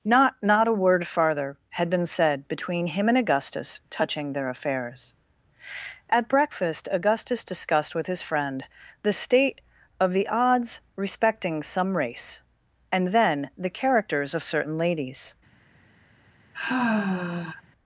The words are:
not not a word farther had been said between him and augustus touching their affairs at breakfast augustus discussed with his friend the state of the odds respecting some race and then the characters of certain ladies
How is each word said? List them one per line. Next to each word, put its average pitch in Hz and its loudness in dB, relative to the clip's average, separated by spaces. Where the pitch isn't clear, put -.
not 247 4
not 214 4
a 226 2
word 185 4
farther 147 0
had 175 -2
been 175 0
said 147 0
between 170 -4
him 190 -2
and 233 4
augustus - 0
touching 147 -4
their 139 -4
affairs 127 -6
at 233 2
breakfast 247 0
augustus 202 0
discussed - 0
with 160 -2
his 180 -4
friend 139 -4
the 208 2
state - 2
of 185 2
the 190 2
odds 247 0
respecting 196 0
some 190 -2
race - -4
and 185 2
then 185 2
the 185 -6
characters 190 0
of 165 -2
certain 156 -2
ladies 156 -2